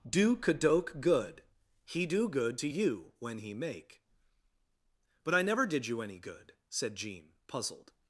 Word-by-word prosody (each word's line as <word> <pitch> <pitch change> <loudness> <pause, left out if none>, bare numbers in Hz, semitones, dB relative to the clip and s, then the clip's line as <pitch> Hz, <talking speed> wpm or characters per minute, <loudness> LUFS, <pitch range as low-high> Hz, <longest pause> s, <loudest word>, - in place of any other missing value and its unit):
Do 210 +7 +6
Kadok 160 -5 +3
good, 165 +1 +2 0.4
he 175 +2 -1
do 200 +7 +2
good 120 - -1
to 145 - 0
you 170 +9 -1
when 115 -2 -8
he 105 -1 -10
make."" - - -8 1.2
But 160 - +1
I 180 - +8
never 220 +8 +3
did 140 - -1
you 115 0 -3
any 100 -4 -9
good," - - -15 0.2
said 105 - -2
Jean, 95 -6 -9 0.2
puzzled. - - -6
155 Hz, 155 wpm, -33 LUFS, 115-180 Hz, 1.2 s, I